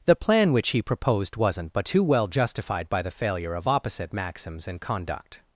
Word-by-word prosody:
The 170 - +8
plan 215 -3 +4
which 120 -4 +4
he 120 - +2
proposed 110 -4 -1
wasn't 90 -7 -1
but - - -1
too 190 +2 +3
well 130 - +3
justified 85 -2 -2
by 90 0 0
the 95 - -6
failure 90 -6 -3
of 85 - -8
opposite - - 0
maxims 80 0 -6
and 90 -1 -9
conduct." 90 -3 -7
100 Hz, 195 wpm, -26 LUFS, 85-125 Hz, -, The